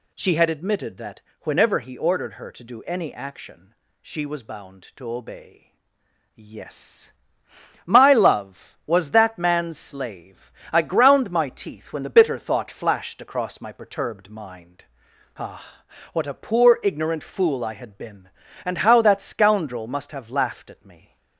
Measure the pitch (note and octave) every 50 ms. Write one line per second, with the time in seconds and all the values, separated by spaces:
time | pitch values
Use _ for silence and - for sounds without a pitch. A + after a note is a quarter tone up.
0 | _ _ _ - - F#3+ E3 D#3+ E3+ D#3 D#3+ C#3+ D#3+ G3 G#3+ - C#3 A#2 F#2+ G2+
1 | A#2 G#2 - - _ _ _ _ _ D#3+ C#3+ D#3 G#3+ G#3+ G#3 D3+ A2 C3 B2+ F2+
2 | C3+ E3+ F#3 C3+ C3 A2+ G2+ - A#2 G2 - - B2+ A#2 B2 A2 - - F3 F3+
3 | E3+ C#3 - - B2+ C#3 - - - - C#2+ _ F2+ G2+ _ _ _ _ _ _
4 | _ - - D#3 D3 C#3 D3 C#3 A2+ A2 A2+ G#2 G2 F#2 F#2+ G2 - - _ -
5 | B2+ A#2+ A#2 B2 A2+ A2+ G2+ E2+ D#2 F2+ F#2+ _ _ _ _ _ _ _ _ _
6 | _ _ _ _ _ _ _ - G#2+ G#2 A2 G#2+ F#2 - - - - - - -
7 | - - _ _ _ _ _ _ _ _ _ - - - _ _ _ - F#3+ B3
8 | C4+ C#4+ C#4+ A#3+ G3 D#3+ B2 G#2 G2 G2 F#2 - - - _ _ _ - E3 F3+
9 | D#3+ C#3 C#3 A3+ A3+ A3 A3+ - F3 F3 F3 E3+ E3+ E3+ D#3+ - - - C#3 C#3
10 | C3+ A#2 G2+ F2 E2+ F#2+ F#2+ _ _ _ _ _ - - - E3+ D#3+ C3+ F3 G#3+
11 | B3 C4+ C#4+ C#4 B3 F#3 F3 E3+ D#3 C3 - - - D#3+ B2 G2+ - - - C#3+
12 | C3+ C3+ A#2+ - - D#3 C#3 A#2 - - C#3+ A#2+ G#2+ - - - E3+ E3 D3 A#2
13 | - - - - D#3 - - C3 A2+ G#2+ - - A#2 A2 G2+ - A#2 _ - -
14 | C#3 A#2+ G#2+ G2 F#2 G2+ G#2+ A2 G#2 F#2+ F#2 F2+ E2+ E2+ F2+ - - _ _ _
15 | _ _ _ _ _ _ _ - B2 G#2 F#2+ - - - - _ _ _ - -
16 | - - _ E3 D3 C#3+ C3+ _ - - G#3+ A#3+ A#3+ A#3+ A#3 - - G3+ D#3 D3
17 | D#3 D#3+ E3 D#3 - - - - F#3 E3 C#3+ B2+ A#2+ A2 A2 G#2 B2+ A2 G2+ _
18 | B2 A2 G#2 G2 F#2 F2+ _ _ _ - - - - F3+ F3+ E3+ - D4+ A#3+ A#3+
19 | G#3+ G#3+ G3 - - - - - G#3+ G#3+ G#3+ G3 E3 C3 B2 A#2 A2 A#2 C3+ C#3+
20 | - - D#3 C#3 A#2 A2 B2 C#3 C3 A#2 - - - - F#2+ _ _ G2 F2 E2
21 | F2 _ _ _ _ _ _